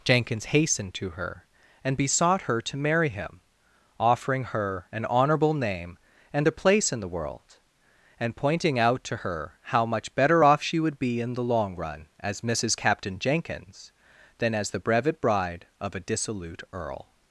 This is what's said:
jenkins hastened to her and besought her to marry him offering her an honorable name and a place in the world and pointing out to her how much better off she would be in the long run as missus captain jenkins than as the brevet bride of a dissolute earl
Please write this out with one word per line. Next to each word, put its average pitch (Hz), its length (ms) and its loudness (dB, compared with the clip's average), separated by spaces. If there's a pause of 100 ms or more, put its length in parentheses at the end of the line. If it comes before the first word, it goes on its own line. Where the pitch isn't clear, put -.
jenkins 120 420 2
hastened 147 500 0
to 95 160 -6
her 87 340 -10 (380)
and 135 140 0
besought 170 460 2
her 117 180 0
to - 160 -8
marry 151 320 0
him - 320 -10 (580)
offering 123 460 2
her 98 460 -4
an 110 140 -6
honorable 147 480 2
name 92 440 -4 (360)
and 147 140 2
a 160 40 4
place 196 400 2
in 120 100 -6
the 95 60 -8
world 78 500 -8 (600)
and 117 160 -2
pointing 151 440 0
out 120 260 2
to 117 120 -6
her 82 360 -6 (100)
how 117 220 2
much 113 300 -4
better 151 300 6
off 147 180 8
she - 180 -2
would 156 200 -2
be 120 220 0
in 120 120 -4
the 123 100 -2
long 113 320 0
run 80 300 -8 (140)
as 101 240 -6
missus 117 320 0
captain 101 460 0
jenkins 127 720 -4 (480)
than 117 140 0
as 104 180 -2
the 98 80 -4
brevet 120 420 2
bride 92 460 0 (140)
of 98 140 -6
a 95 60 -6
dissolute 98 640 -6 (100)
earl 80 360 -10 (220)